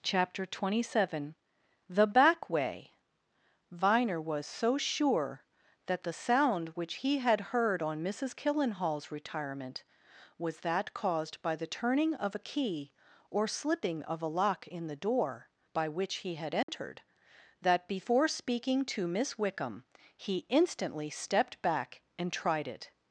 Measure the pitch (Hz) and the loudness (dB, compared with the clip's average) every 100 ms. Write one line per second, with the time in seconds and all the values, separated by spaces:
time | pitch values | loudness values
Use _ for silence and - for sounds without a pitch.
0 | - 190 180 - 185 - 190 214 226 233 | 0 0 0 -2 -8 -4 0 0 2 2
1 | 185 156 147 - _ _ _ _ - 185 | 2 0 -6 -10 _ _ _ _ -2 4
2 | 208 226 294 339 - 160 123 90 - _ | 6 8 8 6 0 0 0 -4 -14 _
3 | _ _ _ _ _ _ _ 175 190 226 | _ _ _ _ _ _ _ 0 4 4
4 | 240 165 160 151 147 - 226 277 - - | 2 -2 -2 -4 -4 -2 0 0 -2 2
5 | 294 190 135 131 _ _ _ _ - 180 | 4 4 0 -6 _ _ _ _ -4 -4
6 | 170 165 - 247 285 185 165 170 165 - | -4 -6 2 4 4 2 -2 -4 -6 -2
7 | 269 285 247 214 190 247 226 180 156 156 | 0 0 2 2 2 0 2 0 -2 -2
8 | 170 202 262 - 294 294 262 185 175 151 | -4 -4 -6 -2 -2 0 0 0 -2 -2
9 | - 147 - 160 143 139 131 - _ _ | -6 -10 -6 -6 -6 -6 -8 -12 _ _
10 | _ - - - 165 156 175 170 208 - | _ -20 -20 -6 -6 -4 0 0 -2 -2
11 | 202 165 160 - 170 160 160 - 240 269 | 0 0 -2 -4 -4 -2 -4 -2 0 2
12 | 320 311 202 202 - 294 254 160 143 _ | 2 0 -4 -4 -6 -2 -2 -2 -6 _
13 | _ - _ 208 214 - 294 330 190 160 | _ -20 _ -2 -2 -2 -2 0 -2 -4
14 | - 165 160 165 208 - - 170 165 143 | -4 -4 -2 2 2 0 -8 -8 -8 -4
15 | 196 254 151 117 - _ _ 165 156 156 | 0 0 0 -4 -16 _ _ -2 -2 -2
16 | 190 - 185 160 156 185 - - - - | -4 -4 -6 -6 -2 -2 -2 -6 -10 -12
17 | _ _ _ - - _ 185 180 - 190 | _ _ _ -20 -20 _ 4 4 2 -6
18 | - 240 311 - - 240 262 262 262 - | 2 4 4 0 -2 -2 2 0 0 -2
19 | 175 180 285 - 202 - 127 104 - - | 0 0 -2 0 -2 -2 -6 -6 -16 -20
20 | - _ - 185 - 269 359 - 165 151 | -20 _ -4 -4 2 2 2 0 -6 -4
21 | 151 - - 196 - - 175 156 127 - | -8 -8 0 0 0 -2 0 0 -2 -12
22 | _ - 175 - 180 156 143 110 - _ | _ -6 -6 -2 0 0 -4 -10 -16 _
23 | _ | _